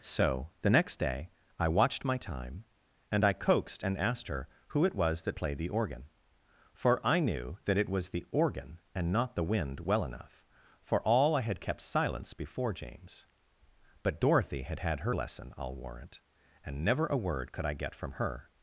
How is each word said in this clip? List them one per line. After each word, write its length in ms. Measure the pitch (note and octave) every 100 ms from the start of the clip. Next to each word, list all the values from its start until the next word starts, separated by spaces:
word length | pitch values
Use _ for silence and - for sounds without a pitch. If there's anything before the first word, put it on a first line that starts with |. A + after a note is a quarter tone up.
So, 460 | - - E2 C2 D2 _
the 80 | G2+
next 260 | B2 F3+ -
day, 320 | D2 C2 E2+ _ _ -
I 80 | E2
watched 360 | F2 C3 -
my 140 | C3+ B2+
time, 460 | - C2+ B1 D#2+ - _ _ _ _
and 120 | G#2+
I 100 | G2+
coaxed 500 | G2 - C#3+ - -
and 160 | G2 F#2+
asked 320 | G2+ B2 -
her 180 | C#2+ C#2 _ _
who 160 | C#3+
it 100 | F3+
was 280 | - E2 D#2+
that 140 | -
played 220 | - D2+ C#2+
the 140 | E2+
organ; 340 | G#2 G2 C#2 C#2 _ _ _ _ _ _
for 260 | - B2 B2
I 160 | A#2 E3+
knew 380 | C#3+ C#2 B1 E2+
that 140 | - F#2+
it 100 | G#2
was 220 | F#2+ F2
the 160 | - -
organ 480 | C3 D#3+ F2 C2 D#2+ _
and 160 | F#2+ E2+
not 260 | G#2 B2+ -
the 100 | E2
wind 340 | G#2+ C#2+ C2+
well 240 | E2 G#2+
enough, 400 | C#2+ A#1 - - _ _ _ _
for 180 | - G#2+
all 340 | - B2 D3
I 60 | D3+
had 240 | A2 F#2
kept 160 | - -
silence 540 | - - C#3 A#1 -
before 400 | - D2+ - B2+
James. 500 | F#2 A#1+ - E2+ - - _ _ _ - _ - -
But 180 | - D#2+
Dorothy 400 | C3 D#3+ - C#2
had 200 | C#2 D#2+
had 200 | E2+ D2
her 140 | G#2
lesson, 420 | G2 A1+ - - -
I'll 200 | C2 C2
warrant, 440 | B1+ A#1+ C#2+ - _ _ _ _ -
and 180 | C#2+
never 220 | E2+ C3 D#3
a 100 | C#3
word 360 | F#2+ C#2 B1+
could 120 | -
I 100 | D2+
get 200 | C#2+ D2+
from 200 | - D2
her. 360 | - D#2 B1 - _